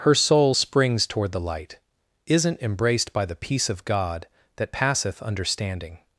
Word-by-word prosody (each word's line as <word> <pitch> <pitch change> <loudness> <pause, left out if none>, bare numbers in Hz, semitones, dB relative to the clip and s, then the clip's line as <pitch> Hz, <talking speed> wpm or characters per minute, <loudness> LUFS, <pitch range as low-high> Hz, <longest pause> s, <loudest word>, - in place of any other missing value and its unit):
Her 150 -1 +6
soul 145 -3 +6
springs 125 -5 +3
toward 100 -3 -3
the 95 - -4
light; 85 -2 -9 0.5
isn't 165 +2 +2
embraced 115 +1 0
by 105 - -1
the 85 -2 -9
peace 130 +9 -1
of 100 -5 -6
God 90 -6 -3 0.3
that - - -5
passeth 130 -7 0
understanding. 95 -4 -4
105 Hz, 155 wpm, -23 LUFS, 95-130 Hz, 0.5 s, Her